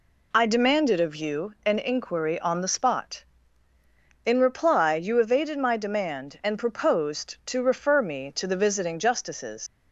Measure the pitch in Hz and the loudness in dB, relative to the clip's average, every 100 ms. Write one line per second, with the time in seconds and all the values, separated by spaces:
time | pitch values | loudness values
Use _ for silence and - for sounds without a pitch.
0 | _ _ _ 220 233 240 247 302 285 180 | _ _ _ 2 2 4 4 4 2 2
1 | 165 151 156 147 202 - 214 208 - 254 | 0 -2 -6 -4 -6 -4 0 0 0 -4
2 | - 170 156 170 175 170 185 - 262 165 | -2 -2 -2 -2 -2 -2 -2 0 0 0
3 | - - _ _ _ _ _ _ _ _ | -6 -20 _ _ _ _ _ _ _ _
4 | _ _ 226 247 254 254 330 254 160 156 | _ _ 0 2 2 2 2 4 4 2
5 | 180 240 220 262 311 285 254 233 202 208 | 0 0 2 2 0 -2 0 0 -2 -4
6 | 180 139 139 - 208 214 240 - 320 202 | -4 -6 -10 -8 -6 -2 -4 0 2 2
7 | 147 151 - - - 254 254 254 285 285 | 0 -6 -12 -14 -6 0 0 0 2 2
8 | 202 139 139 - 185 185 208 202 170 165 | 2 -6 -8 -6 -4 0 0 0 -4 0
9 | 220 247 - 147 117 110 - _ _ | 0 0 -6 -10 -10 -12 -14 _ _